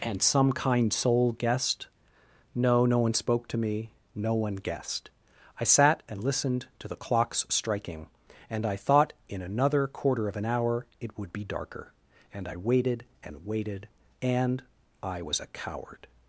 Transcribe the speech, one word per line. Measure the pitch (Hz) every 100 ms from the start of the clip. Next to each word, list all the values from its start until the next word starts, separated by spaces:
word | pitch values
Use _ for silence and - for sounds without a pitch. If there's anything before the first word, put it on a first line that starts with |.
And | 127 98
some | - 139 135
kind | 131 135 123 113
soul | - 127 120 123
guessed?"" | 113 117 131 - - - _ _ _ _ _ _
No, | 123 123 123
no; | 123 120
one | 117
spoke | 113 - 117 -
to | 113
me, | 110 107 113 _ _
no | 107 110
one | 113 107
guessed. | 98 - 78 - - - _ _ _ - -
I |
sat | 117 - 143 160 -
and | 104
listened | 117 135 135 127 - _
to | -
the |
clocks | 87 - 117 117 - -
striking, | - - 101 - 80 80 _ _ - -
and | 110
I | 107
thought | 101 - 143 151 - -
in | 95
another | 90 107 139 143 135
quarter | - 139 123 107
of |
an | 104
hour | 110 120 117 120 - _
it | 113 -
would | 98
be | 104
darker, | 101 82 82 - - _ _ _ _
and | 101 95
I | 90
waited | 104 127 127 120 120 _
and | - 71
waited, | 90 110 104 98 101 _ _ _
and, | 127 123 127 127 - _ _ _
I | 95 90
was | 78 -
a | -
coward. | - - 73 - - - _